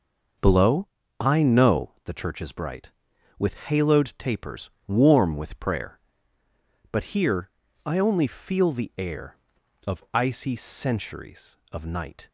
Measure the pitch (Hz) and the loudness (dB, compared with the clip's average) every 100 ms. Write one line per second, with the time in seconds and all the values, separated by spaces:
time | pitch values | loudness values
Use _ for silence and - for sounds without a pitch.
0 | _ _ _ _ 104 92 101 151 202 _ | _ _ _ _ 4 6 4 2 -6 _
1 | _ _ 131 156 143 117 127 76 64 _ | _ _ 0 2 4 6 4 2 -4 _
2 | - 85 87 - 82 - 76 65 - _ | -14 -8 -8 -8 -12 -8 -10 -10 -18 _
3 | _ _ _ _ 101 - - 151 151 147 | _ _ _ _ -4 -4 -2 0 4 4
4 | 143 - 135 107 76 58 - _ - 101 | 2 -4 -6 -6 -8 -12 -16 _ -2 4
5 | 143 143 90 76 78 - - 78 53 _ | 8 8 4 0 -8 -6 -4 -4 -8 _
6 | _ _ _ _ _ _ _ _ _ 110 | _ _ _ _ _ _ _ _ _ -6
7 | - 202 165 92 92 _ _ _ - 175 | -4 -2 0 -2 -4 _ _ _ -4 0
8 | 208 190 139 - - 190 180 123 117 - | 0 2 -2 -4 -6 0 0 0 -6 -6
9 | 90 76 67 _ _ _ _ _ - 95 | -8 -8 -12 _ _ _ _ _ -8 -8
10 | _ 117 131 120 - 135 - - 135 110 | _ -2 -2 -4 -6 -6 -6 -4 -2 -4
11 | - - - - - _ _ 82 80 87 | -6 -12 -14 -18 -20 _ _ -10 -6 -6
12 | 78 - - | -8 -14 -20